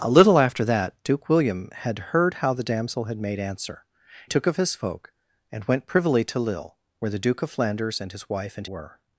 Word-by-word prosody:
"A - - 0
little 180 - +10
after 125 -3 +3
that 110 -6 0
Duke 140 0 -1
William 115 - +2
had 110 -5 -7
heard 175 +2 +2
how 130 -2 +2
the 125 - -4
damsel 115 +1 -3
had 115 -1 -7
made 100 -1 -4
answer, 100 -1 -7 0.4
took - - 0
of 175 - +2
his 185 -1 +3
folk, - - -8 0.4
and 110 - -9
went 130 +3 0
privily 160 -11 +3
to 125 - -4
Lille, 110 -7 -5 0.2
where 110 -2 -4
the 105 - -4
duke 125 +8 -1
of 165 - -3
Flanders 110 -2 -2
and 95 -2 -9
his 100 0 -11
wife 100 +1 -6
and 105 - -9
were. 95 0 -13
115 Hz, 215 wpm, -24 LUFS, 105-135 Hz, 0.4 s, little